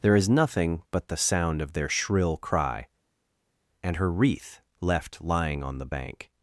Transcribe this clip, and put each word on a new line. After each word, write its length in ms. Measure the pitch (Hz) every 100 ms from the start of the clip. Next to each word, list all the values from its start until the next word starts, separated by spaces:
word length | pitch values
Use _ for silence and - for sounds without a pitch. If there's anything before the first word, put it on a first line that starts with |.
There 140 | 104
is 120 | 104 95
nothing 540 | 139 156 - 85 85 _
but 200 | 92 -
the 80 | 82
sound 440 | - 90 85 78
of 120 | 73
their 160 | 78 71
shrill 460 | - - 98 87
cry, 520 | 78 - 82 71 55 57 _ _ _ _ _ _ _ _ _
and 140 | 90 85
her 120 | 92
wreath 520 | 87 131 - - - _ _
left 420 | 87 85 - -
lying 440 | 82 85 80 71
on 140 | 69 67
the 120 | 65
bank." 400 | 69 64 - - _